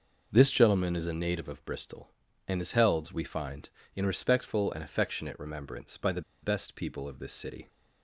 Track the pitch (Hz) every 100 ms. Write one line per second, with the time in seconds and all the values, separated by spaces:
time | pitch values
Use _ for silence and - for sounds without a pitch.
0 | _ _ _ 101 135 - 113 95 90 87
1 | 85 82 85 82 76 - - 69 - -
2 | - _ _ _ - 92 87 120 113 82
3 | 78 82 78 80 69 69 - _ - -
4 | 98 - - 127 - 107 101 80 - -
5 | 101 - 76 - 76 76 71 60 - -
6 | 98 90 - _ - 104 - - 80 69
7 | 69 67 67 - 67 - - _ _ _